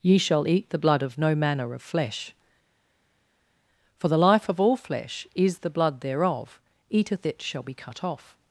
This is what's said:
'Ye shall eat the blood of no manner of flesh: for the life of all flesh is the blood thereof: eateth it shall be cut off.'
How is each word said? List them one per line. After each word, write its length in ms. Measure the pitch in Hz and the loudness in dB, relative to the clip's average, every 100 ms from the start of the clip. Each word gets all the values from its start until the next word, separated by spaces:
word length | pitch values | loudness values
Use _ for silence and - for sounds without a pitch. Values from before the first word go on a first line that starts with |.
'Ye 140 | 180 190 | 6 4
shall 300 | - 156 151 | 4 0 2
eat 240 | 180 - | -2 -2
the 80 | 165 | 0
blood 240 | 156 147 | 4 4
of 160 | 135 127 | 2 -2
no 160 | 156 | 0
manner 400 | 151 147 143 120 | 0 0 -2 -6
of 60 | 123 | -10
flesh: 520 | - 170 123 - - _ _ _ _ _ _ _ _ _ _ _ _ _ _ _ _ _ | -6 -4 -4 -8 -14 _ _ _ _ _ _ _ _ _ _ _ _ _ _ _ _ _
for 120 | 165 | 0
the 100 | 160 | 4
life 300 | 175 208 - | 6 4 2
of 120 | 175 | 0
all 160 | 208 262 | 2 0
flesh 500 | - 127 123 - - | -4 -8 -8 -14 -10
is 240 | - 190 170 | 0 0 0
the 120 | 170 | -6
blood 300 | 156 160 127 | 0 0 0
thereof: 600 | 135 135 180 131 117 - _ _ _ | -6 -2 -2 -2 -10 -20 _ _ _
eateth 360 | 214 208 190 | -2 0 -4
it 160 | 160 - | -4 -6
shall 220 | - 135 | -10 -10
be 120 | 131 | -10
cut 280 | 127 - - | -14 -16 -8
off.' 340 | 185 147 - _ _ | -8 -8 -14 _ _